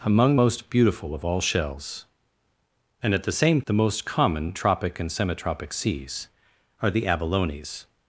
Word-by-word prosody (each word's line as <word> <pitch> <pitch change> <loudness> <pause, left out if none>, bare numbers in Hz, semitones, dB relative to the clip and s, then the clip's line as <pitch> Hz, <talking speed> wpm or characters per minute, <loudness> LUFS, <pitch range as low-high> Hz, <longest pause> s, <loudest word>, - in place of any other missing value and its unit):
Among 120 +7 +5
most 120 0 +2
beautiful 105 -11 +2
of 80 - -9
all 90 +2 -1
shells, 70 -6 -2 1.0
and 100 - +2
at 95 - 0
the - - -2
same 155 -3 +4
the 105 - -2
most 110 0 +1
common 80 +2 0
tropic 90 -1 0
and 80 -2 -4
semitropic 85 +1 -4
seas, 65 -1 -4 0.5
are - - +3
the 110 -2 -1
abalones. 85 -3 -2
90 Hz, 150 wpm, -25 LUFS, 80-110 Hz, 1.0 s, Among